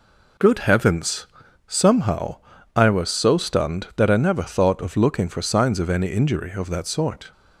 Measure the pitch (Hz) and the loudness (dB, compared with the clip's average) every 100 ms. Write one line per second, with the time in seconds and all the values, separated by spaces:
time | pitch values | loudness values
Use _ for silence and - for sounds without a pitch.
0 | _ _ _ _ 202 240 - 104 110 82 | _ _ _ _ 2 2 2 2 2 0
1 | - - - - - _ _ - 185 240 | -4 -10 -14 -20 -20 _ _ 2 2 4
2 | 110 80 - - _ - _ - 113 95 | 0 -4 -6 -10 _ -20 _ 2 2 2
3 | 85 - 110 170 - 95 78 87 - - | -2 0 2 2 0 -2 -2 -6 -8 0
4 | 107 104 170 160 85 - 92 95 92 - | 2 4 2 -2 -4 2 2 2 -4 0
5 | 123 - 90 - - 107 127 95 85 90 | 0 0 -4 -4 -2 0 0 0 -2 -2
6 | 92 101 147 90 90 98 87 87 - - | -2 0 0 -2 -6 -8 -6 -6 -6 -4
7 | 156 - - _ _ _ | -6 -6 -20 _ _ _